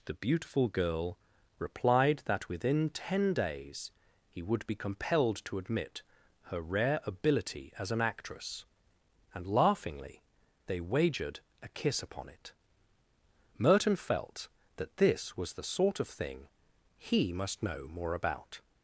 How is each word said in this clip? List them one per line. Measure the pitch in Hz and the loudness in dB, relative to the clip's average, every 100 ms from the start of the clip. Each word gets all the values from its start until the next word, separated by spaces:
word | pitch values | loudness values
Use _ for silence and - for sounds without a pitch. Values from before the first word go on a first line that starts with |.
The | - | -8
beautiful | - 104 160 - 143 123 | -4 0 0 0 0 0
girl | - 87 82 87 - _ _ _ _ | 2 0 0 -4 -8 _ _ _ _
replied | 85 - 123 123 135 151 | -10 0 4 6 4 2
that | - 101 - | -2 -2 -2
within | 87 120 151 156 | -2 0 2 0
ten | - - 196 196 | -2 -4 0 2
days | 147 90 71 69 71 - _ _ _ _ | 2 -2 -4 -10 -12 -12 _ _ _ _
he | - | -8
would | 87 113 | -2 -2
be | - | 0
compelled | 107 101 98 - 160 120 104 | -4 -4 -4 0 4 4 0
to | - 98 | -6 -6
admit | 92 113 73 - _ _ _ _ - | -2 -4 -4 -12 _ _ _ _ -8
her | 87 | -6
rare | 82 98 123 151 | -2 2 2 0
ability | - 95 151 135 - - 67 - | -4 0 2 2 -2 -10 -12 -10
as | 95 | -4
an | 113 | 2
actress, | 113 - - - - - - _ _ _ _ _ _ | 0 0 -14 -12 -12 -12 -16 _ _ _ _ _ _
and | 95 | -10
laughingly | 90 107 170 202 - 71 67 - _ _ _ _ | 0 4 6 4 -6 -8 -12 -16 _ _ _ _
they | - 92 | -4 -4
wagered | 85 131 170 131 73 - _ _ | 0 2 2 2 -6 -8 _ _
a | - | -16
kiss | - 151 - | -2 -2 -2
upon | - - - | -6 -12 -14
it. | - - _ _ _ _ _ _ _ _ _ _ - | -16 -20 _ _ _ _ _ _ _ _ _ _ 2
Merton | 143 202 220 190 | 6 6 6 0
felt | - 80 - - - _ _ - | 0 -2 -2 -12 -14 _ _ -8
that | 76 - | -8 2
this | 190 78 - - | 2 4 -6 -6
was | 87 | -6
the | - | -6
sort | - - 196 - | -6 2 2 2
of | - | -6
thing | - 71 65 71 _ _ _ _ _ | -4 -6 -6 -16 _ _ _ _ _
he | - 233 107 | 0 2 2
must | 87 95 - | 0 -4 -2
know | 101 71 71 | -4 -4 -8
more | 85 85 | -4 -2
about. | 87 85 73 - - _ _ | 0 0 -2 -10 -20 _ _